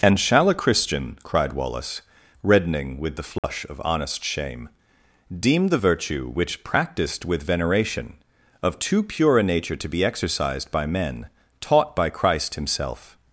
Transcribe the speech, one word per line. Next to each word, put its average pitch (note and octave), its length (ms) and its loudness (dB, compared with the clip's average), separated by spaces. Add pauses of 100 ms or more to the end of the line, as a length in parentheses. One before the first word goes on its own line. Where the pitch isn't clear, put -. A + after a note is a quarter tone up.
"And G2 160 6
shall D3+ 300 4
a F#3+ 60 2
Christian," C#2 640 0
cried D2 320 0
Wallace, B1 480 -6 (400)
reddening E2 560 4
with C#2+ 200 -4
the D2 120 -8
flush - 400 -8
of D2 160 -12
honest D#2+ 400 -2
shame, C2 440 -6 (600)
"deem C#3+ 380 2
the F3 80 2
virtue D#2+ 560 0
which E2+ 320 -4
practiced - 600 -4
with E2+ 180 0
veneration, F#2 720 0 (480)
of F2 160 -2
too G#3 240 0
pure D3+ 380 4
a - 20 2
nature E2+ 340 0
to - 120 -8
be E2+ 160 0
exercised C#2+ 680 -2
by D2+ 160 0
men D2 420 -4 (320)
taught - 360 2
by E2+ 140 2
Christ - 440 0
himself? - 640 -6 (140)